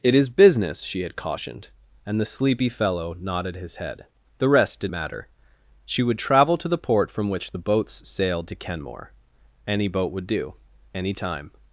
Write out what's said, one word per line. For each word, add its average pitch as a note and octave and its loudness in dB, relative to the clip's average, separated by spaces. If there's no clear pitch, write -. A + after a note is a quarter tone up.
"It B2 4
is C3+ 6
business," A#2+ 6
she - -6
had F2 -6
cautioned, D#2+ -8
and G#2 -2
the A2 2
sleepy B2+ 0
fellow F2 -2
nodded F2+ -4
his F2+ -12
head. - -10
The C3 2
rest B2+ 4
did F#2+ -4
matter. E2 -8
She - -2
would A#2 2
travel C#3+ 4
to E3+ -8
the E3 0
port G#2 2
from G#2 -2
which F#2 -6
the F#2 -8
boats G#2 -2
sailed F2 -2
to - -8
Kenmore. B1 -10
Any G#2 0
boat F#2 0
would F#2 -8
do; F#2+ -4
any F#2+ -4
time. D#2 -6